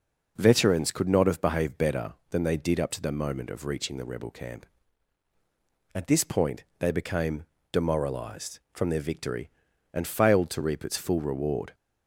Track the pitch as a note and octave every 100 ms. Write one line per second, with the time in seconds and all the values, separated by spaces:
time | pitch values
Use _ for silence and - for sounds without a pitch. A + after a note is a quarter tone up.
0 | _ _ _ - G#2 A#2+ A2 E2+ D2+ -
1 | F#2 F#2+ F#2+ E2+ D#2+ D#2+ D#2+ - D#2 C2
2 | A1 - _ F2 E2 D#2+ F2 E2+ D#2 -
3 | D2+ D2 D2 C2+ A#1+ A1+ C#2 C#2 - C2+
4 | B1 A#1+ A#1 - B1 A#1 - _ _ _
5 | _ _ _ _ _ _ _ _ _ F#2+
6 | F2+ D#3+ - - D2+ A#1+ - _ F2 E2+
7 | - F2 D#2+ D#2 D#2+ _ _ F2+ E2 D#2
8 | C#2 B1+ A1+ - - - _ - F2+ D#2+
9 | D2 D#2 C#2+ A#1+ - _ _ _ _ F2
10 | E2+ - A2 G2+ F2 - D#2 D2 - -
11 | - F2 D2 C2+ D2 C2 - _ _ _